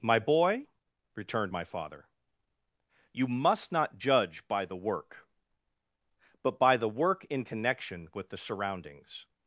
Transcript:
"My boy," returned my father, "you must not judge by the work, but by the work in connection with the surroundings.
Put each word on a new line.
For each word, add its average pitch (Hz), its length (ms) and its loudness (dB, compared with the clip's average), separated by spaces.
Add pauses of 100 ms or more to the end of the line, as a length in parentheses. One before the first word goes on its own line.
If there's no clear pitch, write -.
"My 117 160 4
boy," 175 500 2 (480)
returned 104 380 -4
my 87 140 -6
father, 76 440 -12 (1040)
"you 127 140 0
must 143 460 0
not 156 260 0
judge 104 520 2
by 101 180 0
the 92 100 -10
work, 90 520 -6 (1120)
but - 180 -2
by 131 160 8
the 110 140 0
work 165 360 0
in 131 200 -6
connection 107 720 -4
with 98 160 -8
the 98 60 -10
surroundings. 92 920 -10 (200)